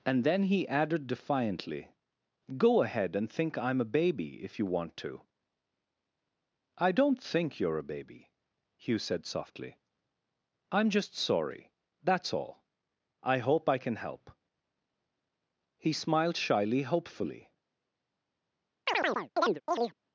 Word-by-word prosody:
And 130 -2 +3
then 180 +6 +4
he 195 -1 +2
added 155 +2 +1
defiantly, 120 - -3 0.7
"Go 235 - +7
ahead - - -1
and 105 +2 -1
think 160 +2 -2
I'm 130 +1 +1
a 110 -3 -3
baby 150 - 0
if - - -11
you 105 - 0
want 90 -3 -3
to." - - -9 1.6
"I 180 +2 +4
don't 265 +3 +4
think 165 - -1
you're 80 - 0
a 75 -2 -6
baby," 70 -4 -13 0.5
Hugh - - -1
said - - -3
softly; 65 -1 -8 0.9
"I'm 210 +3 +4
just 205 -2 +1
sorry; - - -1 0.3
that's 185 -1 +1
all... - - -5 0.6
I 130 0 +2
hope 145 +5 +2
I 135 - +5
can 125 -4 -4
help." - - -10 1.5
He 160 - 0
smiled 160 +2 +2
shyly, 110 +6 +2
hopefully. 170 +5 -4
145 Hz, 115 wpm, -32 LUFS, 110-175 Hz, 1.6 s, Go